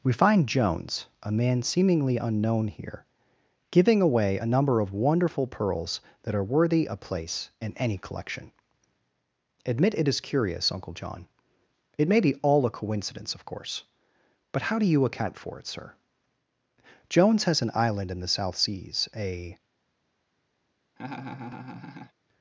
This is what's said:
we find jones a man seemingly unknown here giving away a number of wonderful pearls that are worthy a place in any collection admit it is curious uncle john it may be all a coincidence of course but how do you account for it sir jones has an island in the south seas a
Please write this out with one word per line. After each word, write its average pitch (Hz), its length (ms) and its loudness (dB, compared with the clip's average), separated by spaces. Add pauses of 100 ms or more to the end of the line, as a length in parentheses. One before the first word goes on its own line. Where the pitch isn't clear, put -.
we 127 100 2
find 185 360 6
jones 90 560 0 (160)
a 104 100 -6
man 123 300 2
seemingly 156 560 2
unknown 110 520 0
here - 360 -12 (640)
giving 202 320 6
away 110 360 4
a 104 120 -2
number 127 320 4
of 98 140 0
wonderful 143 520 2
pearls 90 540 -4 (240)
that 107 120 -4
are 101 80 0
worthy 160 420 2
a 104 100 -6
place - 560 -8 (100)
in 107 140 -6
any 113 220 -2
collection - 540 -10 (1120)
admit 131 300 2
it 151 120 0
is 135 140 0
curious 95 500 -2
uncle 92 220 -8
john 87 340 -12 (680)
it 151 100 2
may 214 140 4
be 147 140 4
all 143 300 4
a 113 60 0
coincidence 107 640 -6
of - 100 -18
course - 380 -12 (680)
but - 100 -2
how 226 160 -2
do 214 60 2
you 147 200 4
account 107 300 -4
for - 240 -12
it - 80 -16
sir - 280 -14 (1120)
jones 208 340 6
has 165 180 2
an 113 140 -2
island 104 340 0
in 90 120 -6
the 90 120 -4
south 95 220 -4
seas - 640 -6
a 90 420 -8 (2750)